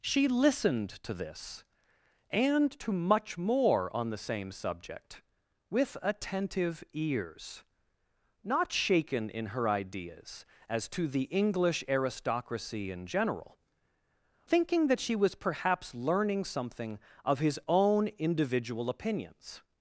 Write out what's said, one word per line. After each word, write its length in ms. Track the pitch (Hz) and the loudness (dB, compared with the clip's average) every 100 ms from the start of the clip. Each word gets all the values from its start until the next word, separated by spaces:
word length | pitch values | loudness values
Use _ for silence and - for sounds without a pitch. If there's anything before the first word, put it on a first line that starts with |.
She 260 | - 277 277 | 0 2 2
listened 600 | 247 285 - 196 120 101 - | 6 4 4 2 2 -2 -8
to 100 | - | -8
this 500 | 90 80 76 - - _ _ _ _ _ _ _ | -6 -6 -8 -14 -16 _ _ _ _ _ _ _
and 420 | - 269 294 294 - | 0 2 4 2 0
to 120 | - | -4
much 460 | 185 175 214 - - | -2 2 2 0 -4
more 580 | 185 262 240 107 92 | 0 4 4 4 2
on 140 | 117 117 | -2 -2
the 80 | 107 | -4
same 340 | - 110 95 | -4 -4 -6
subject 720 | 92 98 87 - 82 _ - _ _ _ _ _ | -6 -6 -6 -10 -14 _ -20 _ _ _ _ _
with 260 | 220 277 - | -2 -2 -2
attentive 840 | 190 208 - 196 196 190 175 160 - | -4 -4 -6 -4 -4 -2 -2 -4 -10
ears, 720 | 151 160 127 85 78 - - _ _ _ _ _ _ _ _ | -4 0 -2 -4 -12 -16 -16 _ _ _ _ _ _ _ _
not 280 | 185 285 359 | -2 0 0
shaken 580 | - - 175 151 127 107 | 0 2 2 2 -2 -2
in 180 | 113 110 | -4 -4
her 220 | 123 113 | 0 2
ideas 760 | 101 95 95 85 82 - - - - - | 2 -2 -8 -10 -12 -16 -18 -20 -20 -4
as 200 | 113 - | -4 -2
to 180 | - 160 | -4 -2
the 160 | 135 | -2
English 600 | 139 185 208 185 175 160 - | -2 0 0 2 0 0 0
aristocracy 1040 | 135 131 - - 117 - 113 - 110 98 | 0 0 -2 -2 -2 -4 -8 -6 -6 -4
in 160 | 90 | -6
general, 520 | 90 185 185 95 - _ _ _ _ _ _ _ _ _ _ | -4 -2 0 -2 -10 _ _ _ _ _ _ _ _ _ _
thinking 380 | 339 339 339 302 | 2 4 2 4
that 140 | 247 | 2
she 140 | - | 0
was 200 | 226 196 | 2 2
perhaps 600 | - 196 143 185 185 - | 2 -4 0 0 0 -2
learning 500 | 120 127 185 208 196 | -4 0 2 2 0
something 540 | 190 139 123 - 113 104 - - | -2 -4 -6 -6 -8 -8 -14 -6
of 140 | - 135 | 0 4
his 220 | 151 139 - | 2 0 2
own 400 | 180 202 208 214 | 4 6 4 2
individual 800 | - 160 160 139 123 117 117 120 | 0 0 2 2 2 0 -2 -2
opinions. 720 | - 220 196 87 - - - _ _ | -2 -2 -4 -6 -14 -18 -18 _ _